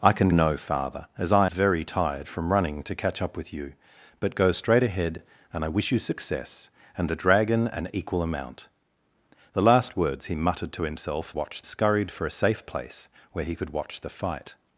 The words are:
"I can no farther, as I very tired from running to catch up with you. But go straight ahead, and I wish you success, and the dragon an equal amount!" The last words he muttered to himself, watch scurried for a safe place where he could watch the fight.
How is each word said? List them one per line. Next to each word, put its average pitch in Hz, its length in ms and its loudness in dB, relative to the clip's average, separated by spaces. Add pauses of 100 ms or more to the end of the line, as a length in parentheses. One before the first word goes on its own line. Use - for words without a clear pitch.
"I 104 100 8
can 98 180 4
no 80 260 6
farther, 67 500 -6 (120)
as 87 120 -2
I 101 180 6
very 90 380 2
tired 73 420 -4
from 85 260 -4
running 76 300 0
to 95 120 -8
catch 92 280 -4
up 87 120 -6
with 82 180 -8
you. 71 200 -10 (460)
But 101 160 -4
go 92 160 4
straight 117 320 4
ahead, 87 400 -2 (300)
and 80 120 -2
I 80 40 -2
wish 92 220 0
you 117 80 2
success, - 720 -6 (280)
and 85 120 0
the 82 60 0
dragon 110 540 4
an 82 220 -6
equal 90 320 -2
amount!" 69 460 -6 (840)
The 98 120 4
last 120 320 6
words 71 300 0
he 87 80 -4
muttered 85 380 -2
to 87 100 -4
himself, 78 500 -6
watch - 320 -8
scurried 104 480 0
for 80 160 -4
a - 120 -6
safe 104 280 0
place - 400 -10 (240)
where 78 140 -4
he 82 100 -4
could 85 140 -6
watch 76 320 -6
the 73 80 -8
fight. - 460 -8 (220)